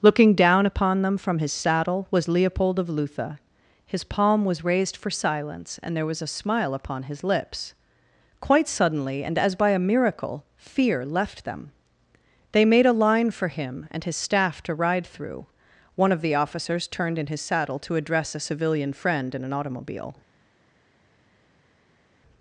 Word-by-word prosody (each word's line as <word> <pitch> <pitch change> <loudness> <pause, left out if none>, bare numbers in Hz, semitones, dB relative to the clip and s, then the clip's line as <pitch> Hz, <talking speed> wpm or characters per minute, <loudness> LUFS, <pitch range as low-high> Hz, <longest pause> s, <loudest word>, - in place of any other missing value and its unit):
Looking 215 +1 +9
down 185 +1 +6
upon 195 -1 +1
them 195 +1 0
from 185 -2 -2
his 150 -2 -2
saddle 180 +3 0
was 175 -4 +1
Leopold 185 +2 +1
of 180 -2 -2
Lutha. 150 -1 -5 0.5
His 190 - -5
palm 210 0 +2
was 175 -3 -2
raised 185 +1 +1
for 210 - -6
silence 150 - -4
and 170 - -5
there 155 -1 -2
was 160 +1 -5
a 150 - -6
smile 215 -8 -1
upon 135 -1 -7
his 145 +3 -11
lips. 195 +1 -3 0.6
Quite 290 +2 +4
suddenly, 145 - -1
and 165 +3 -4
as 200 0 +2
by 205 +2 +3
a 195 - +2
miracle, 205 - 0
fear 230 - 0
left 180 +8 -4
them. - - -9 0.8
They 215 0 +6
made 235 +3 +7
a 250 - +6
line 225 +1 +4
for 190 -4 -3
him 135 -1 -8
and 160 +1 -7
his 170 -2 -4
staff 190 -1 0
to 170 - -4
ride 170 +2 0
through. - - -12 0.5
One 190 +1 +3
of 180 -4 0
the 165 -3 0
officers 170 +4 -2
turned 165 -2 -3
in 150 - -4
his 150 -1 -6
saddle 150 -5 -2
to 165 +3 -6
address 160 -1 -1
a 155 - -7
civilian 150 -2 -2
friend 140 -4 -2
in 130 - -7
an 130 +1 -6
automobile. 140 -3 -7
170 Hz, 170 wpm, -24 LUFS, 150-195 Hz, 0.8 s, Looking